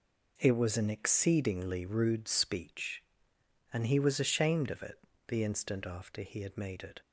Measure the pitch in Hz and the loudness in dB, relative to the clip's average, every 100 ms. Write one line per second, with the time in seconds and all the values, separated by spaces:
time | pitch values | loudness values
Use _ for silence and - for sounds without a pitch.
0 | _ _ _ _ 135 120 117 110 107 107 | _ _ _ _ 4 6 2 2 0 0
1 | - - 175 165 123 92 92 92 90 110 | 0 2 4 4 2 0 -2 -4 -2 2
2 | 113 113 110 - - 92 - - - - | 2 0 -2 -2 0 -2 -6 -10 -8 -10
3 | _ _ _ _ _ _ _ 117 117 143 | _ _ _ _ _ _ _ -2 2 4
4 | 143 135 131 - 156 165 123 - - - | 4 2 0 2 2 2 -2 -6 -10 -14
5 | _ _ - 117 107 101 - 98 95 90 | _ _ -4 -2 0 -2 -4 -6 -6 -8
6 | - - 98 110 98 107 98 92 90 - | -10 -10 -10 -8 -8 -6 -6 -8 -12 -16
7 | _ | _